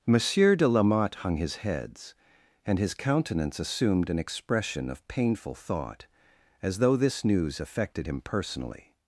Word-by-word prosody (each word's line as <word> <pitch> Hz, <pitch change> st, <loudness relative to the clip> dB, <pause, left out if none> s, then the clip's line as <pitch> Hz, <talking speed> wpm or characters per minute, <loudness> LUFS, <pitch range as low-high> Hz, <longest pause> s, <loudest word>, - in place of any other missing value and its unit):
Monsieur 195 Hz, -, +6 dB
de 165 Hz, -5 st, +5 dB
Lamotte 110 Hz, -3 st, +4 dB
hung 90 Hz, -4 st, -3 dB
his 80 Hz, -3 st, -4 dB
heads, -, -, -7 dB, 0.5 s
and 100 Hz, -3 st, +1 dB
his 100 Hz, -4 st, 0 dB
countenance 135 Hz, -, -1 dB
assumed 90 Hz, -3 st, +1 dB
an 85 Hz, -, -1 dB
expression 65 Hz, -4 st, -3 dB
of 65 Hz, -, -11 dB
painful 115 Hz, -4 st, -2 dB
thought, -, -, -7 dB, 0.5 s
as 95 Hz, +1 st, -3 dB
though 125 Hz, +1 st, +6 dB
this 135 Hz, 0 st, +1 dB
news 90 Hz, -, +1 dB
affected -, -, -5 dB
him 70 Hz, -1 st, -6 dB
personally. 65 Hz, 0 st, -6 dB
105 Hz, 145 wpm, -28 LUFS, 80-125 Hz, 0.5 s, Monsieur